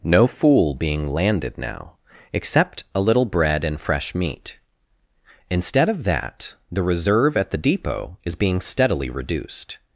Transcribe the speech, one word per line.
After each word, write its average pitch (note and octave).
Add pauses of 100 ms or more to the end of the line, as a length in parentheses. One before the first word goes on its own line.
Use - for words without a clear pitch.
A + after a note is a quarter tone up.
No F2+
fool A#2+
being D2+
landed D#2
now, G1+ (400)
except - (120)
a G2
little A2+
bread D#2
and D2+
fresh -
meat. F2+ (920)
Instead C3
of F3
that, - (160)
the F#2
reserve G2+
at G2
the -
depot F2
is -
being F#2
steadily E2+
reduced. C2+ (160)